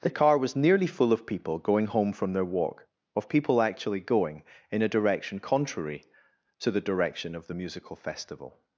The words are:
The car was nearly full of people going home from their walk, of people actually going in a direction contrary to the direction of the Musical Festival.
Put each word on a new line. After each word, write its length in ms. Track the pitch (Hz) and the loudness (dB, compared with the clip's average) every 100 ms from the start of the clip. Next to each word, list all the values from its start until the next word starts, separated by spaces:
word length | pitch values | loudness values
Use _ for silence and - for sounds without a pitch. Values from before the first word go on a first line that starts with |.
The 80 | 170 | -4
car 280 | - 151 147 | 2 4 4
was 180 | 131 | 2
nearly 320 | 135 151 190 185 | 2 4 4 0
full 260 | - 120 | 2 4
of 140 | 113 - | 4 0
people 320 | 95 - 82 | -6 -4 -2
going 260 | - 104 | 2 2
home 260 | 107 113 101 | 2 0 0
from 220 | 95 95 | -2 -2
their 120 | 95 | -2
walk, 420 | 90 90 80 - - _ _ | -2 -2 -2 -6 -20 _ _
of 140 | - - | -6 0
people 320 | 147 143 120 | -2 2 2
actually 380 | 110 98 - 98 | 2 -2 -4 -4
going 440 | 90 113 80 78 _ - _ | 2 2 2 -4 _ -20 _
in 100 | 107 | 0
a 80 | 110 | 2
direction 500 | 110 104 90 - 98 | 4 2 0 -4 -10
contrary 640 | - 139 143 - 78 73 _ _ _ _ _ _ | -2 0 0 -4 -8 -8 _ _ _ _ _ _
to 120 | 123 | -2
the 100 | 101 | -2
direction 540 | 101 92 85 - 85 | -2 0 0 -2 -10
of 100 | 82 | -10
the 80 | - | -8
Musical 460 | 87 90 87 - 80 | -8 -8 -10 -16 -12
Festival. 580 | - 76 - 71 65 _ _ | -10 -10 -14 -14 -16 _ _